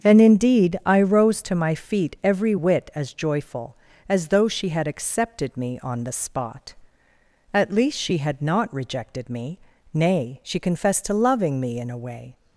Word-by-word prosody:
And 210 +1 +9
indeed 220 -4 +6
I 195 +1 +6
rose 210 +2 +4
to 190 - -3
my 160 -1 0
feet 185 -2 -3
every 200 +2 +2
whit 180 -2 0
as 145 -4 -7
joyful 145 -6 -5 0.3
as 185 -5 +1
though 200 +5 +4
she 205 -3 -3
had 160 -2 -2
accepted 165 - -3
me 125 0 -6
on 120 -2 -6
the 125 - -7
spot. - - -6 0.8
At 200 -1 +2
least 260 +6 +2
she 180 - -1
had 145 -1 -4
not 185 +4 0
rejected 130 -1 -8
me; 120 +9 -9 0.3
nay, 160 -6 0
she 185 - -4
confessed 185 +2 0
to 205 - -2
loving 210 - +1
me 120 -2 -5
in 120 0 -8
a 120 - -9
way. 125 +1 -13
170 Hz, 170 wpm, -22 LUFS, 130-205 Hz, 0.8 s, And